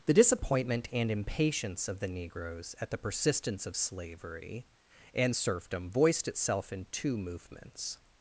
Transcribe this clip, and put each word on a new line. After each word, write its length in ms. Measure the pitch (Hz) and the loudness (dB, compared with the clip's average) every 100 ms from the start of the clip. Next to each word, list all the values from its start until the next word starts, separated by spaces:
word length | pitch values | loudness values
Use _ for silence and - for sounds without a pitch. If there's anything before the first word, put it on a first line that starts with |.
| - | 8
The 60 | |
disappointment 720 | 156 247 240 - 135 123 120 - | 8 8 6 2 0 2 -2 0
and 200 | 123 113 | 0 2
impatience 760 | 107 104 - 156 147 107 90 - | 0 0 2 2 2 -4 -4 -4
of 120 | 98 | -4
the 80 | 98 | -4
Negroes 680 | 90 85 87 85 85 85 - | -4 -6 -6 -8 -8 -10 -10
at 80 | - | -6
the 80 | - | -4
persistence 680 | 131 - 151 139 - 98 98 | -4 0 0 0 -2 -4 -6
of 100 | |
slavery 920 | - - 92 85 82 85 82 90 107 - _ _ - - | -4 -4 -4 -10 -10 -12 -10 -10 -12 -12 _ _ -20 -6
and 220 | - 127 | 0 2
serfdom 580 | 117 - 90 - 92 90 | 2 0 -2 -4 -6 -2
voiced 380 | 110 160 160 - | 4 4 4 -4
itself 440 | - - 98 - | -4 -2 -2 -2
in 140 | 98 92 | -10 -8
two 260 | - 151 113 | -4 -2 -2
movements. 840 | 90 87 - - - - - - _ _ | -4 -8 -12 -18 -16 -10 -10 -10 _ _